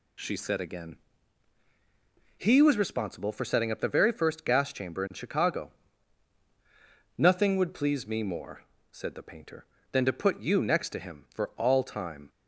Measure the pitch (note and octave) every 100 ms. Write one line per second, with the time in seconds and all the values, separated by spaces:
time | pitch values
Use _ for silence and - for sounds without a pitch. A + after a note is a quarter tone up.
0 | _ - - G2 - G2 F2 F2+ E2 -
1 | _ _ _ _ _ _ _ _ _ _
2 | _ _ _ _ G3+ C4 D4+ G#3 G3 -
3 | G#2 - G2+ - B2+ B2 A2+ A2 A#2+ D3+
4 | G#3+ A#3 D#3+ D#3 - B2+ C#3 - F2+ E2+
5 | F#2+ - A#2+ D3 F3 F#2 D2+ _ _ _
6 | _ _ _ _ _ _ _ _ - _
7 | _ - D#3+ F3+ G3+ F#3+ F3 - D3 C#3+
8 | G#2 A2 G#2 E2 C#2+ - _ _ _ -
9 | F#2 - - E2 D2+ - _ _ _ C3
10 | B2+ B2+ G3+ - A#2 G3 A2 D3+ - F2
11 | F2+ D2+ - - G#2 - A#2 C3+ B2+ A2
12 | F2 D2+ C#2+ _